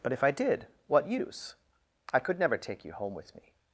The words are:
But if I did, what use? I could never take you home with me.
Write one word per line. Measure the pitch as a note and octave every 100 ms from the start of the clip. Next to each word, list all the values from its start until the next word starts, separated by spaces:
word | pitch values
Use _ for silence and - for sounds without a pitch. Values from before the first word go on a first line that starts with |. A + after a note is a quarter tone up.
But | B2
if | B2+
I | C#3
did, | C#3 C4 - - _ -
what | C#3+ F3+
use? | B3+ - - - - _ _ _ _ -
I | C3
could | - F3+
never | E3+ A2+
take | - G2
you | -
home | - G2+
with | F#2 - -
me. | _ _ _